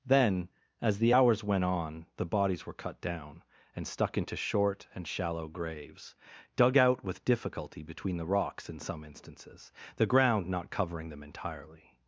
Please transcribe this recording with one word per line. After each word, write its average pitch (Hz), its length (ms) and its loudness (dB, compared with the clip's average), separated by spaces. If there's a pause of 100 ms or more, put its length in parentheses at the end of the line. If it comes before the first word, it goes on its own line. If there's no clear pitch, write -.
Then, 110 440 4 (320)
as 104 180 2
the 117 140 6
hours 123 320 6
went 101 220 2
on, 82 400 -2 (120)
the 92 80 -2
bodies 95 400 0
were 85 80 -10
cut - 280 -10
down, 82 420 -8 (320)
and 85 120 -6
stuck - 300 -2
into 90 180 -2
short 101 600 -2
and 87 120 -8
shallow 82 400 -4
graves, 80 680 -10 (400)
dug 131 220 4
out 127 260 4
with 92 220 -6
difficulty 85 580 -2
between 85 340 -4
the 82 80 -4
rocks 92 440 -2
in 80 100 -10
some 78 240 -8
instances, - 680 -18 (260)
the 110 100 4
ground 117 400 4
not 90 240 -4
covering 82 380 -2
them 73 140 -10
entirely. 76 760 -10 (100)